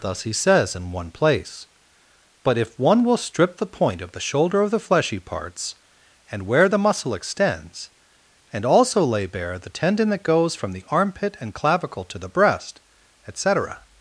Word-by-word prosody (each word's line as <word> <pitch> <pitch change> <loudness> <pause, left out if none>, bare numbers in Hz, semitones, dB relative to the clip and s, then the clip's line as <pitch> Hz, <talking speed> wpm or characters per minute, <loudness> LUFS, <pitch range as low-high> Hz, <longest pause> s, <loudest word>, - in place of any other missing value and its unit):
Thus 95 -2 -6
he 110 - -6
says 190 - +3
in 90 -1 -10
one 90 -2 -9
place, 155 - -1 0.8
"But 130 -3 +2
if 115 0 -3
one 200 - +5
will 240 -2 +2
strip 175 +2 0
the 205 -1 -6
point 85 - 0
of 90 -1 -12
the - - -13
shoulder 170 +8 +1
of 205 - +1
the 225 - +1
fleshy 160 - +1
parts, 95 +1 -8 0.6
and 100 -3 -9
where 125 - +6
the 210 +1 +1
muscle 210 0 +1
extends, - - -3 0.6
and - - -6
also 240 -7 +5
lay 105 -7 -1
bare 90 -1 -7
the 95 - -16
tendon 210 +7 0
that 200 -2 -2
goes 165 +1 +2
from 100 - -7
the 95 0 -12
armpit 200 +1 0
and 110 -5 -10
clavicle - - -1
to - - -12
the - - -12
breast," - - +1 0.5
et - - -13
cetera. - - -1
155 Hz, 185 wpm, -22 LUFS, -, 0.8 s, where